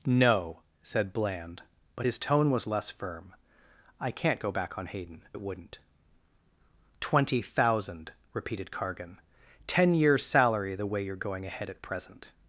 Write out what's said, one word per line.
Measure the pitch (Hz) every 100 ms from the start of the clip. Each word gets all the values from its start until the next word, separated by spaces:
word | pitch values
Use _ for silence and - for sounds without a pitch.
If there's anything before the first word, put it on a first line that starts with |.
"No," | 135 127 123 104 85 - _ _
said | - 113 98
Bland, | 113 104 92 85 87 - _ _
but | -
his | 123 -
tone | - 147 147
was | 123 110
less | 104 -
firm. | - 95 85 90 - _ _ _ _ _ _
"I | 131
can't | - 170 117
go | 104
back | 95 87 -
on | 95
Hayden. | 101 85 82 -
It | -
wouldn't" | 98 90 85 - _ _ _ _ _ _ _ _ _ _ _ _
"Twenty | - 147 139 127
thousand," | - - 117 113 98 82 80 - _
repeated | 117 - 101 92
Cargan. | - 95 90 87 92 _ _ - _
"Ten | - - 180
years' | 170 151 135
salary | - 143 123 107 98
the | 95
way | 101 104
you're | 98
going | 95 101 95
ahead | 95 - 98
at | 95
present. | - 92 - 92 - _